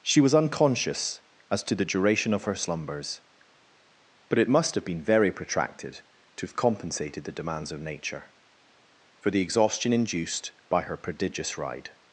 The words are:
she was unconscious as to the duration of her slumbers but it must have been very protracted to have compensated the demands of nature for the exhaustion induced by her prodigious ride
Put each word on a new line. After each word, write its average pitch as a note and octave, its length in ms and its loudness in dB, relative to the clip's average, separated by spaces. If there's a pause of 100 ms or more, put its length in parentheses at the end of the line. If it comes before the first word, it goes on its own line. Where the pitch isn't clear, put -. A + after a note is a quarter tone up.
she - 180 4
was C#3 140 6
unconscious D3 880 2 (280)
as G2+ 140 0
to - 120 0
the F#2+ 100 0
duration G#2 480 2
of G2+ 120 -2
her G2+ 100 -2
slumbers D2+ 680 -6 (1080)
but A#2 100 2
it A2 100 4
must D#3 260 4
have G2 100 -2
been E2+ 180 -4
very A2 300 4
protracted - 720 -6 (340)
to F2+ 100 -8
have - 80 -16
compensated E2 720 -2
the D#2+ 80 -8
demands D#2 400 -6
of D2+ 80 -10
nature D2+ 500 -10 (880)
for G2+ 120 0
the G2 100 2
exhaustion A2 520 2
induced G2 600 -2 (160)
by F2 140 2
her D#2+ 140 -8
prodigious E2 640 -6
ride C2+ 320 -8 (220)